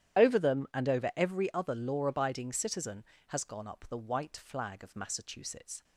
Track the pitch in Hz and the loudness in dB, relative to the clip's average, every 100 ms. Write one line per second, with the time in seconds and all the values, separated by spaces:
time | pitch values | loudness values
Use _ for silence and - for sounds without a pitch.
0 | _ 190 247 240 151 135 - 135 131 127 | _ 8 8 8 4 2 0 0 2 2
1 | 120 - 180 185 196 175 175 117 123 143 | 0 0 0 0 -2 -2 -2 -4 -2 0
2 | 143 135 135 131 127 - 220 190 127 101 | 0 0 -2 -2 -4 -4 -4 -4 -6 -8
3 | - - _ 143 - 107 107 104 - 120 | -14 -20 _ -6 -6 -8 -10 -12 -8 -8
4 | 110 123 156 - - 139 110 95 - 104 | -2 -2 -2 -14 -10 -6 -6 -8 -14 -10
5 | 92 - - - - - - - _ | -6 -8 -8 -12 -12 -12 -14 -16 _